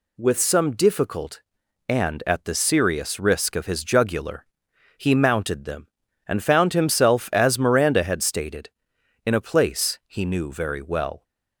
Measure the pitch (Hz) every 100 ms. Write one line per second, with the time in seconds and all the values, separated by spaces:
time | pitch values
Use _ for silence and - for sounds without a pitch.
0 | _ - 117 123 - 180 160 113 196 -
1 | 131 85 73 - _ _ _ _ - 123
2 | 85 76 - 87 - 78 - 156 107 76
3 | 71 - 101 90 - 85 80 82 78 123
4 | 117 82 71 - _ _ _ _ _ _
5 | 143 135 135 117 95 78 71 71 - _
6 | _ _ - 104 123 151 175 170 160 -
7 | 120 120 - 101 127 123 127 127 147 113
8 | 87 87 - 85 76 71 - _ _ _
9 | _ _ - 113 - 160 98 67 - -
10 | _ - 90 92 76 71 80 71 71 82
11 | 69 76 _ _ _ _